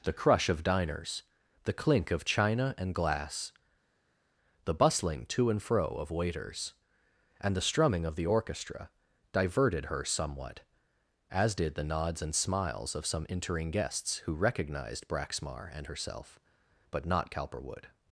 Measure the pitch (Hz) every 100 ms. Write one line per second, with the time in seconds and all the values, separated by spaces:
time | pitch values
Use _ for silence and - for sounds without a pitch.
0 | - - 151 120 - 82 82 92 82 73
1 | - - _ _ _ _ - - - 131
2 | 82 85 - - 104 113 135 - 92 87
3 | 82 73 76 - - _ _ _ _ _
4 | _ _ _ _ _ _ - 80 151 -
5 | 92 71 58 - 120 107 - 110 80 60
6 | 80 82 87 78 - - - _ _ _
7 | _ _ _ _ 101 92 - - 156 87
8 | 82 80 82 110 - - - - - _
9 | _ _ _ 95 92 110 135 82 71 71
10 | 71 - 76 67 64 - _ _ _ _
11 | _ _ _ 92 110 98 80 76 76 80
12 | 82 80 78 - - 95 90 53 57 -
13 | - 80 78 90 - 82 82 101 92 -
14 | - - - 78 107 - 73 71 57 58
15 | - 76 71 - - 64 - 76 71 73
16 | - - - - _ _ _ _ _ 76
17 | 76 90 - - 69 64 65 - - _
18 | _